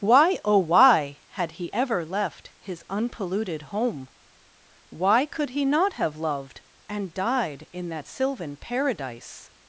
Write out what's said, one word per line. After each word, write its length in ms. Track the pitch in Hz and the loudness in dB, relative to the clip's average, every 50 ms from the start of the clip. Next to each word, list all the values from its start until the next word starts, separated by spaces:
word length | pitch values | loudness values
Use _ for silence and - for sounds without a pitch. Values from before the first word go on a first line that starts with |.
Why, 380 | 196 208 233 277 311 359 370 - - | 6 6 6 6 6 6 2 0 0
oh! 140 | 208 208 | 4 4
why 600 | 202 180 151 165 190 247 269 208 160 147 139 143 - _ | 4 4 4 6 8 8 8 8 4 2 -4 -10 -16 _
had 240 | _ - - 175 160 - | _ -4 -4 -4 -4 -4
he 180 | - 175 - | -8 -8 -4
ever 340 | - 220 269 240 226 180 160 | -2 -2 0 0 0 -2 -2
left 460 | 156 180 202 208 156 - - - - _ _ | -2 -2 -2 -2 -2 -4 -10 -20 -20 _ _
his 240 | - 202 175 160 - - | -10 -10 -10 -10 -8 -6
unpolluted 760 | 190 208 226 240 - - 202 175 185 214 220 196 165 151 | -4 -2 -2 -4 -4 -6 -4 -2 -2 -2 -2 -2 -4 -6
home? 460 | 147 139 190 208 240 247 180 135 131 - _ _ _ _ _ _ _ _ _ _ _ _ _ _ _ _ | -8 -6 -4 -2 -2 -2 -2 -4 -10 -12 _ _ _ _ _ _ _ _ _ _ _ _ _ _ _ _
Why 340 | - 156 180 196 214 247 294 | -6 -2 2 4 4 4 2
could 240 | 294 - - 294 262 | 0 -2 -4 -4 -2
he 160 | 240 285 285 | -2 -2 0
not 300 | 269 285 311 359 403 - | 2 2 2 0 0 0
have 220 | - 196 156 147 | -2 -2 -2 -2
loved 440 | 156 160 156 147 139 135 135 - - _ _ _ _ _ | -2 -2 -2 -2 -4 -6 -10 -18 -20 _ _ _ _ _
and 280 | - 208 208 196 175 - | -8 -6 -6 -6 -6 -4
died 520 | 190 185 220 262 262 202 160 143 135 160 _ - | -4 -2 -2 0 -2 -2 -4 -6 -10 -14 _ -10
in 160 | 180 180 170 | -8 -6 -6
that 180 | 170 156 139 | -6 -8 -10
sylvan 520 | - - - 262 269 277 208 175 143 143 | -12 -4 -2 -2 -2 -2 -4 -6 -8 -8
paradise? 960 | - - - 240 254 285 285 214 156 139 127 117 120 - - - - - - _ _ _ | -10 -8 -6 -4 -2 0 -2 -2 -2 -6 -8 -8 -10 -14 -16 -18 -18 -20 -20 _ _ _